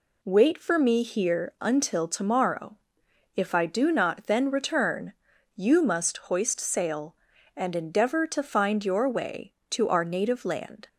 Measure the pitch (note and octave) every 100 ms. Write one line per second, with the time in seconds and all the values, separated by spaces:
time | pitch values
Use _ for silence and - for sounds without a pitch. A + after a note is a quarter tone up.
0 | _ _ - G3 C#4+ F4+ - E4+ B3+ A#3
1 | A#3 - F3 E3+ - _ G#3 C4+ - F3
2 | E3 - F#3+ B3 G#3+ - - - _ _
3 | _ _ _ - F3+ F3 E3+ A3 D4+ D4+
4 | F3+ - - A3 C#4 C4+ C4+ D#4+ G3 C#3
5 | E3+ _ _ _ _ - G3 E4+ C#4+ E3+
6 | - - - F3+ A3+ - - G#3+ E3+ D3+
7 | D3+ _ _ _ _ - F#3 F3 D#3+ G#3
8 | B3 D#4+ D#4+ - C#4 G#3+ G3+ G#3+ G3+ F#3+
9 | C4+ A3 - - - _ _ - A3 F3
10 | E3+ F3+ G#3+ B3 F#3+ D3+ - - -